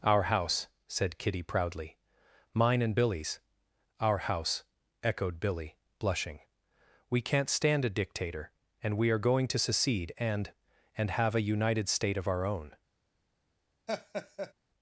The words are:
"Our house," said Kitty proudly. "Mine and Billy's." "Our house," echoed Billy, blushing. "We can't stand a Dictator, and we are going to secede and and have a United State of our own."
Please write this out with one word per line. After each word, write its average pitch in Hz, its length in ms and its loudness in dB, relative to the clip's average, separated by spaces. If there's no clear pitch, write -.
"Our 104 200 6
house," 90 440 0
said - 320 -2
Kitty 92 240 -2
proudly. 85 540 -4
"Mine 120 260 4
and 110 140 0
Billy's." 98 460 0
"Our 110 160 4
house," - 480 -2
echoed 92 360 -2
Billy, 85 360 -4
blushing. 85 420 -2
"We 123 100 2
can't 139 300 0
stand 147 340 2
a 120 60 0
Dictator, 87 640 -4
and 107 140 -2
we 113 140 2
are 113 80 2
going 127 300 2
to 131 100 -2
secede 107 580 0
and 104 380 -2
and 107 160 -2
have 113 240 2
a 117 60 2
United 107 480 0
State 101 260 0
of 95 120 -2
our 92 180 0
own." 85 300 -6